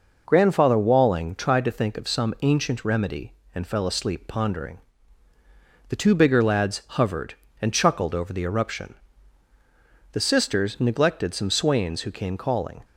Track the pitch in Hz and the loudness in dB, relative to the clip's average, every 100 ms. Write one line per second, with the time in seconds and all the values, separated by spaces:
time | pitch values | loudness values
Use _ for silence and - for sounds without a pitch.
0 | _ _ - 160 196 - 143 113 104 131 | _ _ 2 4 4 4 4 4 4 4
1 | 127 85 82 92 - 127 123 - 110 - | 4 2 -4 -4 0 0 0 -2 -4 -4
2 | - - 113 - 139 147 - 120 110 110 | -6 -2 -2 0 0 0 0 -4 0 0
3 | 95 73 - _ _ 87 90 107 92 - | 0 -6 -12 _ _ -10 -4 -2 -2 -2
4 | 110 85 - 113 110 87 71 87 _ _ | -4 -6 -6 -4 -2 -2 -8 -14 _ _
5 | _ _ _ _ _ - _ _ - - | _ _ _ _ _ -20 _ _ -10 0
6 | 208 180 156 127 110 104 101 - - - | 2 6 6 6 4 2 0 -4 -8 0
7 | 113 82 - - _ _ 113 - 175 - | 0 0 -10 -16 _ _ -4 2 0 0
8 | 85 87 90 95 87 110 110 - - - | -4 -4 -4 -6 -4 -2 -4 -6 -14 -18
9 | - _ - _ _ _ _ _ _ _ | -20 _ -20 _ _ _ _ _ _ _
10 | _ - - 269 - 101 101 - 120 113 | _ -4 0 0 2 -2 -2 0 -2 2
11 | 156 - 92 - 98 - 151 135 87 82 | 0 0 -6 -4 -2 0 2 0 -2 -6
12 | 104 - 95 92 - 117 82 - - | -8 -8 -8 -4 -2 -2 -4 -12 -20